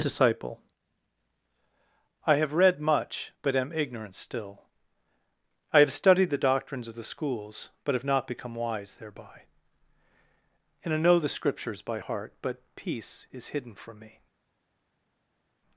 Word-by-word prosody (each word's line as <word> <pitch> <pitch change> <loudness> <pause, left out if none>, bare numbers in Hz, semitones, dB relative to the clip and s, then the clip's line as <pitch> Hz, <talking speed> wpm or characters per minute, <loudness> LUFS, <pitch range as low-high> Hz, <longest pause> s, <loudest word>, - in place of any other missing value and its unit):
Disciple. 60 - +2 1.7
I 150 - +6
have 150 -1 0
read 180 -1 +5
much, 150 -1 0
but 135 -1 +1
am 130 +3 0
ignorant 120 - -4
still; 100 -3 -4 1.1
I - - +8
have 145 - +8
studied 190 -2 +6
the 145 - +1
doctrines 135 -2 0
of 115 - -11
the 115 - -9
schools, 110 -6 -4
but 140 - 0
have 125 -1 -1
not 135 -1 +1
become 125 -1 -8
wise 110 -4 -4
thereby; 105 -2 -16 1.4
and 165 - -2
I - - +2
know 175 +2 +6
the 150 -3 -1
Scriptures - - -2
by - - -4
heart, - - -7
but - - -5
peace - - -2
is - - -4
hidden 125 -7 -6
from 110 +2 -14
me. 110 0 -20
130 Hz, 135 wpm, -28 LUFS, 115-150 Hz, 1.7 s, I